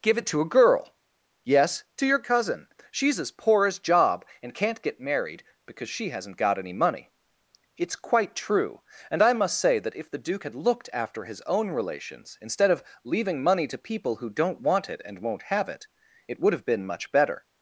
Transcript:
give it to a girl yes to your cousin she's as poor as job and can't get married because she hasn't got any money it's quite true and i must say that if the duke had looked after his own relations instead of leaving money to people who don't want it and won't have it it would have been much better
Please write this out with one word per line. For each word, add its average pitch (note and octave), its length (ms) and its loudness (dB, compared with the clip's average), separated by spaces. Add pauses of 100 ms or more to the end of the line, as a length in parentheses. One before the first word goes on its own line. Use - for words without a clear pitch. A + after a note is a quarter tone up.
give G#3+ 160 2
it A#3 80 -6
to D3+ 160 0
a D#3+ 80 -2
girl D#3 480 6 (460)
yes C#3 400 4 (140)
to C4+ 100 0
your C4+ 100 4
cousin A3+ 520 -2 (200)
she's C4 300 -2
as C#3+ 120 -6
poor G#3 360 4
as F#3+ 100 -4
job D3+ 480 4 (160)
and B2 100 -12
can't A3 300 -4
get - 180 -4
married A#2+ 440 -4 (240)
because - 220 -10
she G#3+ 200 -6
hasn't G2 280 -10
got G2+ 200 2
any F#2 160 -8
money A#2 380 -2 (640)
it's F3 180 -6
quite - 400 0
true B2+ 460 -2 (300)
and E3 100 0
i A#3 120 6
must G#3+ 260 -2
say C#3+ 180 4
that G#2+ 180 -4
if D#3 140 -12
the D3 80 -8
duke E3 280 -6
had A#2 120 -10
looked A3 380 -2
after A2+ 320 -6
his G2+ 160 -12
own G3 300 -2
relations D#2+ 680 -8
instead F#3 300 0
of D#3 140 0 (180)
leaving E3+ 400 -2
money E3+ 240 2
to B2 100 -8
people C3+ 380 -4
who A#2 140 -8
don't D3+ 320 -2
want E3+ 280 0
it F2+ 140 -10
and G2 160 -14
won't G#2+ 240 -6
have G3+ 240 -2
it - 220 -12 (400)
it - 100 -8
would F#3 140 2
have D#3 120 -6
been G#2 220 0
much F2 240 -8
better - 360 0 (160)